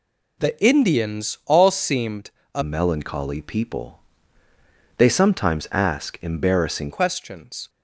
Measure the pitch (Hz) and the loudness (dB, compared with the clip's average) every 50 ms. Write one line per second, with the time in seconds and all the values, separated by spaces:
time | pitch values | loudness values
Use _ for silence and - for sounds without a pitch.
0 | _ _ _ _ _ _ _ _ 156 143 - - 190 240 269 302 254 196 151 120 | _ _ _ _ _ _ _ _ -4 -4 -2 2 2 4 4 6 4 4 2 2
1 | 110 107 107 107 104 - - _ _ - 147 170 185 190 185 - - - 151 123 | 0 -2 -6 -6 -8 -8 -10 _ _ 2 4 6 6 4 4 0 -4 -2 -2 -2
2 | 117 110 107 104 - - _ _ _ _ _ 139 147 76 147 160 180 90 80 76 | -2 -4 -6 -8 -10 -16 _ _ _ _ _ -6 -6 -4 0 0 2 2 0 -2
3 | 73 - - 73 71 69 71 76 - - - 110 117 - - 62 58 58 - _ | -4 -6 -6 -6 -6 -4 -6 -8 -8 -4 -4 -4 -4 -4 -6 -8 -8 -10 -16 _
4 | _ _ _ _ _ _ _ _ _ _ _ _ _ _ _ _ _ _ _ - | _ _ _ _ _ _ _ _ _ _ _ _ _ _ _ _ _ _ _ 4
5 | 120 123 - - 190 214 190 - - 87 80 78 - - - 92 98 90 76 71 | 4 4 6 4 4 4 4 2 0 0 0 0 -4 -4 -2 0 0 0 -2 -4
6 | - - - - - 85 82 78 71 92 92 90 82 76 - - 76 73 - - | -10 -14 -14 -10 -6 -6 -4 0 0 2 2 2 0 -2 -4 -6 -8 -8 -4 -2
7 | 185 185 - - _ - 98 85 - 123 - - - - _ _ | -2 -2 -2 -8 _ -14 -16 -16 -16 _ -16 -16 -16 -18 _ _